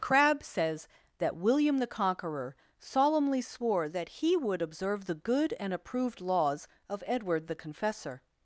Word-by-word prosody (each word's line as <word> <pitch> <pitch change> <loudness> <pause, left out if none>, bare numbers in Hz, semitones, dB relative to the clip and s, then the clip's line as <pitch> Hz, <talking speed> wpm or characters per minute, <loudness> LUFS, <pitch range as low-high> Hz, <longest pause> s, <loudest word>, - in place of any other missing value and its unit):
Crabbe 290 +2 +6
says 160 -2 -2 0.3
that - - 0
William 275 - +4
the 245 -2 +1
Conqueror 165 - -2 0.2
"solemnly 280 -1 +3
swore 230 -10 -1
that 170 +2 -5
he 325 +4 +2
would 205 - 0
observe 190 +5 -3
the 175 - -2
good 245 - +1
and 200 -2 -4
approved 250 +6 -3
laws 175 -6 +1 0.2
of 205 0 -6
Edward 180 -10 -1
the 165 - -4
Confessor." 155 -4 -5
200 Hz, 150 wpm, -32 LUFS, 165-255 Hz, 0.3 s, Crabbe